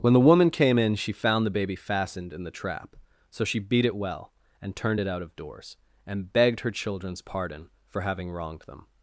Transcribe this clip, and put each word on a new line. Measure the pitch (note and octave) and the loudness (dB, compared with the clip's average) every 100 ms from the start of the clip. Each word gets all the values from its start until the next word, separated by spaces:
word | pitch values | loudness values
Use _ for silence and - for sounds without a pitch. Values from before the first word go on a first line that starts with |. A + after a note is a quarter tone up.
When | B2 | 8
the | B2 | 8
woman | C3+ F3 F3 | 8 8 6
came | - C#3 A#2+ | 4 4 4
in, | A2+ | 2
she | G#2 - | 0 -4
found | G2+ A2+ A2 | -2 0 2
the | A2 | 0
baby | G2+ G2 | -2 -4
fastened | F#2 - G2 F#2+ F#2 F2+ | -6 -4 -4 -4 -8 -12
in | F2+ | -10
the | E2+ | -12
trap, | - G2 D#2+ - - _ _ _ | -8 -8 -8 -12 -20 _ _ _
so | - | -6
she | A2 A2+ | -4 -4
beat | G2 B2 | 0 2
it | A#2+ | 2
well, | G2+ G2 D#2 - _ _ _ | 0 -6 -6 -12 _ _ _
and | G2 | -12
turned | - A2+ G#2+ | -4 -2 0
it | F#2+ | -2
out | F2+ | -4
of | E2 | -8
doors, | - D2+ A#1 - - _ _ - | -12 -14 -14 -18 -20 _ _ -10
and | G2+ F#2 | -8 -2
begged | A#2 B2 A#2 | 4 4 2
her | A#2+ | -6
children's | G#2 G#2+ F#2+ F#2 F2+ | -4 -6 -6 -8 -10
pardon | - F#2+ F2+ D#2 F2 _ _ | -8 -6 -6 -10 -16 _ _
for | G2+ | -6
having | F#2+ F#2 F2+ | -4 -4 -6
wronged | F2 E2 D#2+ | -8 -8 -10
them. | - C#2+ - _ | -16 -18 -20 _